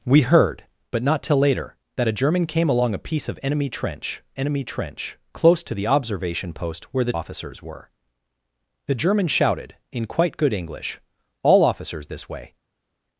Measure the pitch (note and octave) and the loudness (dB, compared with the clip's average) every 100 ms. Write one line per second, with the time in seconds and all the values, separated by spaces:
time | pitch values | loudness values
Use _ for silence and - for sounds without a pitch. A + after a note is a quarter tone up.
0 | B2 D3 B2 E3 F#2 - - _ _ A#2 | 6 4 6 4 4 0 -16 _ _ -2
1 | B2+ D#3 - C#3 C#3+ F#2 - _ _ - | 0 -2 2 2 4 0 -4 _ _ -2
2 | A#2 A2 C#3 F3+ E3+ E3 E3 A#2+ A#2+ G2+ | -2 2 2 2 0 0 2 2 0 -2
3 | - D#3 - F2 C#3 D3 C#3+ - G2 D2 | -4 -2 -2 -4 -4 -2 -4 -4 -6 -6
4 | - - _ - C#3 C#3+ C3 - D#2+ - | -8 -10 _ -6 -2 -2 -4 -6 -6 -8
5 | - - _ - E3 F3 - A2 G2+ C#3+ | -12 -12 _ 4 4 4 -2 -2 2 2
6 | A2+ F#2+ F2+ E2 F2+ D#2+ E2+ D#2+ - C3 | 2 -2 -2 -4 -6 -6 -6 -6 -6 -2
7 | A#2+ E2+ D#2+ D#2 D2+ - E2 D2+ - _ | -2 -2 -6 -10 -10 -12 -14 -14 -18 _
8 | _ _ _ _ _ _ _ _ - B2+ | _ _ _ _ _ _ _ _ -4 0
9 | D#3+ G#3 F3 - C3+ E2 C2 - _ B2 | 2 2 2 2 2 0 -6 -18 _ -6
10 | A2+ - E3 - D3 G2+ E2 D2 - - | -2 0 0 2 0 0 -4 -8 -10 -12
11 | _ _ _ _ C#3 G3 C#3+ - - D#2+ | _ _ _ _ 4 6 6 0 -6 -8
12 | C#2+ D2+ - D2 A#1+ _ _ _ _ _ | -8 -10 -8 -12 -12 _ _ _ _ _
13 | _ | _